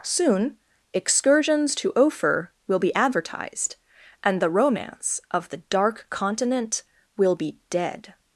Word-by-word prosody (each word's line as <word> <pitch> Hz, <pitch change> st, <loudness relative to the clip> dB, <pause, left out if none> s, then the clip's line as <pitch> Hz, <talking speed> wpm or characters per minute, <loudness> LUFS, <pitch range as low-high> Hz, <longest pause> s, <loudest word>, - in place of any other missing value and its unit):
Soon 255 Hz, -, +1 dB, 0.4 s
"excursions 295 Hz, +1 st, +4 dB
to 390 Hz, +6 st, -2 dB
Ophir" 270 Hz, -, +2 dB
will 190 Hz, -1 st, +1 dB
be 185 Hz, -, 0 dB
advertised, 265 Hz, -, -1 dB, 0.5 s
and 195 Hz, -2 st, +2 dB
the 175 Hz, -, +3 dB
romance 270 Hz, -, 0 dB
of -, -, -3 dB
the -, -, -9 dB
"Dark 210 Hz, +3 st, -1 dB
Continent" 225 Hz, +3 st, -1 dB, 0.4 s
will 190 Hz, -3 st, +4 dB
be 155 Hz, -3 st, -7 dB
dead! 175 Hz, -1 st, -5 dB
225 Hz, 120 wpm, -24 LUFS, 190-285 Hz, 0.5 s, excursions